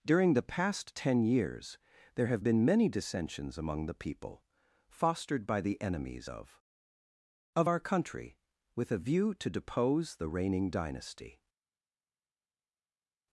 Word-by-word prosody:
During 175 +2 +6
the 120 - +4
past 185 +8 -2
ten 125 -5 +3
years 110 - 0 0.4
there 120 - +2
have 115 -3 -1
been 115 -1 +5
many 205 - +6
dissensions 75 - -5
among 80 -1 -4
the 85 - -9
people, - - -9 0.5
fostered 165 -7 -1
by 105 0 0
the 100 0 -2
enemies 70 -11 -5
of - - -13 1.0
of 170 +1 +5
our 175 0 +4
country, 150 - -3 0.4
with 120 +1 -3
a - - +2
view 190 - +1
to - - -4
depose 140 +6 0
the 80 - -5
reigning 95 +2 0
dynasty. 80 -10 -7
115 Hz, 130 wpm, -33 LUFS, -, 1.0 s, During